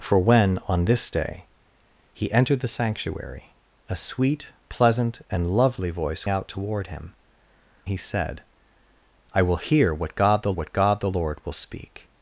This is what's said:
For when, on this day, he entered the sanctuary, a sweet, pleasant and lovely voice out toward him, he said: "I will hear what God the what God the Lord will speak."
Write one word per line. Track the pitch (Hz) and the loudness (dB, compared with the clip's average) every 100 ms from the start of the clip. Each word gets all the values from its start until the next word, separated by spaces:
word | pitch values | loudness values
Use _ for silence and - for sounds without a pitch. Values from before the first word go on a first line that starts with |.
For | - 98 | 4 4
when, | 95 120 101 92 - | 6 6 4 0 0
on | 87 | 0
this | 87 120 - | 2 2 2
day, | 82 76 80 - _ _ _ _ _ _ | 0 -4 -10 -20 _ _ _ _ _ _
he | - 104 | -6 0
entered | 113 127 135 | 2 2 0
the | 123 | 0
sanctuary, | - 113 107 - - 65 67 - _ _ _ - | -2 -2 -2 -6 -8 -10 -12 -16 _ _ _ -6
a | 92 | 0
sweet, | - - 131 147 - _ _ | 0 2 0 0 -8 _ _
pleasant | - 120 113 117 - - | 2 4 4 -2 -4 -6
and | 92 85 | -2 0
lovely | 101 131 113 92 | 2 2 0 -6
voice | 85 76 82 101 | -2 -4 -2 -2
out | 95 - | -4 -4
toward | 98 98 107 95 | -8 -6 -6 -6
him, | 73 82 _ _ _ _ _ _ _ | -12 -14 _ _ _ _ _ _ _
he | - 95 | -8 -6
said: | - 101 76 - _ _ _ _ _ _ _ _ _ | -4 -4 -4 -8 _ _ _ _ _ _ _ _ _
"I | 98 | 0
will | 90 85 | 2 0
hear | - 151 101 | 2 2 2
what | 78 82 - | 0 -6 0
God | 101 107 | 2 2
the | 101 | 0
what | 87 78 | -4 -4
God | - 98 104 | 0 0 2
the | 98 | -2
Lord | 90 80 76 | -2 -4 -6
will | - | -6
speak." | - - - - - _ _ | -6 -6 -8 -16 -20 _ _